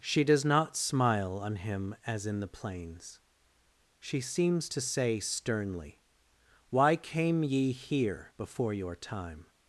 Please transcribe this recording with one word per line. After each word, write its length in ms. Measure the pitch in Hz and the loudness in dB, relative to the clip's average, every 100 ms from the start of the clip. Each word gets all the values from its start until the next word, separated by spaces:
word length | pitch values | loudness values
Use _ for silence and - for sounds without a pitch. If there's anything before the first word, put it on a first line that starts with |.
She 200 | - 156 | 0 2
does 200 | 143 147 | 6 6
not 320 | 147 147 160 | 6 4 2
smile 640 | - - 135 123 107 92 98 | -4 0 4 4 4 0 -4
on 200 | 101 104 | -4 -4
him 380 | 107 98 98 113 - | -4 -4 -4 -6 -6
as 180 | 110 | -4
in 140 | 104 104 | -2 -4
the 80 | 98 | -4
plains. 720 | - 110 90 82 85 - - _ _ _ _ _ _ _ _ | -6 -8 -6 -10 -14 -16 -20 _ _ _ _ _ _ _ _
She 200 | - 143 | -6 -4
seems 480 | 123 - 175 175 - | -4 0 2 2 0
to 100 | - | -6
say 400 | 131 - 123 110 | -2 0 2 0
sternly, 800 | - - - 110 101 90 73 - _ _ _ _ _ _ _ | -2 -4 -2 -2 -2 -6 -10 -18 _ _ _ _ _ _ _
Why 260 | 127 143 | 4 6
came 480 | 160 - 165 165 165 | 4 -2 0 2 2
ye 300 | 151 135 131 | 2 2 2
here 580 | 127 - 143 110 80 - - | -2 -2 0 0 -2 -12 -10
before 360 | 101 - 117 | -8 -2 -2
your 220 | 104 90 | -2 -4
time. 520 | 87 - 104 87 78 80 _ | -8 -8 -8 -8 -12 -18 _